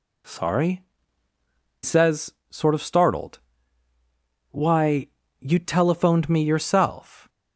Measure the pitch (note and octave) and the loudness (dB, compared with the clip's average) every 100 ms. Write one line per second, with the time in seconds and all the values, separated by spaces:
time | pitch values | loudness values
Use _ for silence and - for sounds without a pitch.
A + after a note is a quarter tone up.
0 | _ _ - - E2 G#2 E3 F#3 _ _ | _ _ -20 -8 -4 -2 -2 -4 _ _
1 | _ _ _ _ _ _ _ _ - E3 | _ _ _ _ _ _ _ _ -2 2
2 | E3 D3+ - _ _ - D#3 D3+ - F3 | 2 0 -10 _ _ -2 0 0 0 2
3 | E3+ E2 - - _ _ _ _ _ _ | 2 0 -10 -20 _ _ _ _ _ _
4 | _ _ _ _ _ - D#3 D#3+ D#3 D3 | _ _ _ _ _ -4 0 2 2 -2
5 | - _ _ _ C3+ F3 - F3 F3 E3 | -6 _ _ _ -2 -2 0 0 0 2
6 | F3+ E3+ D#3 E3 D3+ D#3 - G3 E3 F2 | 2 2 2 0 0 -2 0 0 0 -4
7 | - - - _ _ | -20 -20 -20 _ _